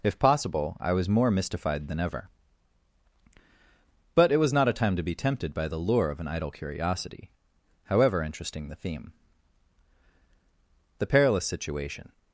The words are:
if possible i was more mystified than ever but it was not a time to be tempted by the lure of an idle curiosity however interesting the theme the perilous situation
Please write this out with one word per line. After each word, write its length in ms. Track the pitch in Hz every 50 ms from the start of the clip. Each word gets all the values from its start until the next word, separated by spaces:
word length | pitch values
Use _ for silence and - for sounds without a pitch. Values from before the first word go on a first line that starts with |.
| -
if 140 | 104 -
possible 600 | _ - 135 143 147 - 90 78 78 73 76 - -
i 140 | - 87 92
was 140 | 92 90
more 240 | 92 104 113 123 123
mystified 560 | 101 95 92 - - - - 80 76 73 76
than 120 | 71 78 80
ever 300 | 87 82 71 62 - - _ _ _ _ _ _ _ _ _ _ _ _ _ _ _ _ _ _ _ _ _ - _ _ _ _ _ _ _ _ _ _ _ _ _ _ _
but 160 | 165 170 170
it 60 | 139
was 160 | 156 160 131 135
not 140 | 143 135
a 60 | 123 113
time 220 | - 120 104 92
to 80 | 85 82
be 120 | 85 82
tempted 380 | - - 135 127 - - 78 69
by 140 | 80 80
the 120 | 76 78 80
lure 300 | 85 95 120 120 90 76
of 100 | 71 73
an 80 | 82
idle 240 | 73 82 82 78 73
curiosity 840 | - - 78 73 71 69 82 87 92 90 - - - - - - _ _ _ _ _ _ _ _ _ _ _
however 400 | - 98 107 131 131 95 87 78
interesting 460 | 78 76 - 78 - - 80 76 71
the 60 | 78
theme 380 | _ - 92 80 73 - - - _ _ _ _ _ _ _ _ _ _ _ _ _ _ _ _ _ _ _ _ _ _ _ _ _ _ _ _ _ _ _ _ _ _ _ _
the 80 | _ 104
perilous 400 | - - 139 143 131 107 90 -
situation 680 | - - - - - 73 73 71 71 - - - - _ _ _ _